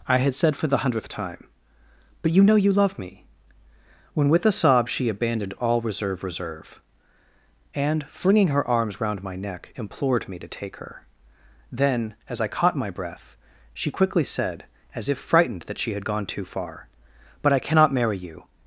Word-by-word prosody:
I 125 - +4
had 130 0 +1
said 155 +1 +3
for 155 - -2
the 140 -1 +2
hundredth 120 -5 -2
time, 90 -5 -8 0.7
"But 160 - +1
you 190 +4 +7
know 215 +2 +7
you 200 -1 +4
love 200 -1 +2
me," 95 -4 -12 0.9
when 145 -1 +2
with 170 +7 +4
a 215 - +6
sob 125 -9 +5
she 120 -1 0
abandoned 110 -2 -3
all 120 +1 0
reserve 100 -4 -4
reserve, 85 -3 -7 0.9
and, 150 +1 -1
flinging 195 +4 +3
her 145 -1 +1
arms 115 -5 0
round 105 -4 -3
my 95 -2 -8
neck, 95 -2 -9
implored 125 +2 -2
me 95 -2 -9
to - - -13
take - - -8
her. - - -14 0.6
Then, 120 -5 0 0.2
as - - -3
I - - +1
caught - - +1
my - - -3
breath, - - -10 0.4
she - - -2
quickly - - +1
said, - - 0 0.3
as - - -1
if 140 -1 0
frightened 130 - +2
that 105 - -8
she 110 - -1
had 100 -1 -7
gone 105 -1 -2
too - - -5
far, - - -9 0.5
"But 145 - +4
I 140 - +5
cannot 155 +2 +4
marry 115 -6 0
you." 90 -3 -13
120 Hz, 185 wpm, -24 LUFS, 100-145 Hz, 0.9 s, you